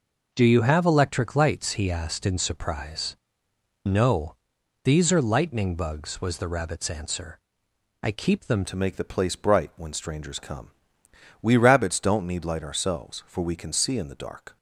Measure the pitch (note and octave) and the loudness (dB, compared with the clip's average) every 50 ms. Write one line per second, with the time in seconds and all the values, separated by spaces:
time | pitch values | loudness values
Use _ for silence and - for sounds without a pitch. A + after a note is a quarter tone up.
0 | _ _ _ _ _ _ _ - B2 A#2 A#2 A#2+ A2+ B2+ D3+ F3 F3 F3 D#3 D3 | _ _ _ _ _ _ _ 4 6 6 6 6 6 6 4 4 4 4 4 4
1 | C#3 C#3 - - A#2+ - - C#3 D#3 C#3+ F2+ - - - - - G2+ F2+ F2 E2 | 4 2 0 -4 -4 0 2 2 2 2 0 -2 -8 -8 -4 -2 -2 -2 -2 -4
2 | E2 D#2+ - - - G2+ F#2 E2+ - - - _ - - D#2+ D#2 D2+ D2+ D#2+ - | -6 -8 -8 -4 -2 -2 -2 -2 -4 -4 -6 _ -6 -6 -6 -6 -10 -10 -10 -8
3 | - - - _ _ _ _ _ _ _ _ _ _ _ _ _ _ G2 F#2+ G2+ | -8 -10 -10 _ _ _ _ _ _ _ _ _ _ _ _ _ _ 0 2 4
4 | A#2 C3 A2 E2 D2+ D#2 - _ _ _ _ _ _ _ _ _ _ C3 C#3 E3+ | 4 2 2 0 -4 -8 -14 _ _ _ _ _ _ _ _ _ _ 4 4 4
5 | F3+ D#3 F3+ E3+ B2+ G#2+ G#2+ C3 E3+ E3 - A2+ G2 F#2 F2 E2 F2 D#2 D#2 D2+ | 4 4 2 2 2 2 2 0 0 -2 -2 -2 -2 -2 -2 -2 -4 -6 -6 -8
6 | D#2 - - - - F#2 E2+ - F#2 E2 F2 E2+ E2 D#2+ E2+ - - - F2 D#2 | -10 -12 -10 -6 -6 -6 -4 -4 -6 -6 -4 -6 -6 -8 -8 -8 -8 -8 -8 -8
7 | D2 - - - D#2+ D#2+ - _ _ _ _ _ _ _ _ _ _ _ _ _ | -8 -8 -8 -10 -10 -14 -16 _ _ _ _ _ _ _ _ _ _ _ _ _
8 | - A2 G#2+ - - - G#3 G3 - - B2 G2+ F#2 - - F#2 F#2+ F#2+ - - | -6 -6 -6 -2 0 0 0 0 0 -2 0 0 0 -4 -2 -2 -2 -2 -2 -4
9 | F2 _ - - F#2 F2 - - - G2+ G#2 F#2+ D2+ - _ - E2+ D#2 D2 - | -8 _ -2 -2 0 0 -2 -2 2 4 4 4 4 0 _ -12 -12 -10 -10 -8
10 | - E2+ D#2+ D2+ D2+ C#2+ C#2 - - - D#2 C2 A1 - _ _ _ _ _ _ | -8 -6 -8 -8 -10 -10 -12 -12 -10 -10 -12 -12 -12 -18 _ _ _ _ _ _
11 | _ _ _ _ - - - _ - A2 B2 A#2+ A2+ B2 C3+ C3 A2 F2+ - - | _ _ _ _ -20 -20 -20 _ 2 4 4 8 8 8 8 8 4 0 -2 0
12 | - G2 G2+ A2 F2 F2 F2+ F2 D#2 E2 E2 D#2+ D2 D2 C#2+ - - F#2+ F2 D2 | 2 2 2 2 0 -2 -4 -4 -4 -4 -6 -6 -6 -8 -8 -4 -2 -2 -2 -4
13 | - - - - - _ - F#2+ F2 E2+ E2+ - - D#2+ D#2 - - - C3+ A#2 | -6 -14 -16 -18 -18 _ -6 -4 -4 -4 -4 -6 -8 -6 -2 -2 -2 0 -2 -4
14 | E2 C#2 C2 _ - - G1+ - _ - - _ | -4 -8 -10 _ -12 -12 -12 -14 _ -20 -20 _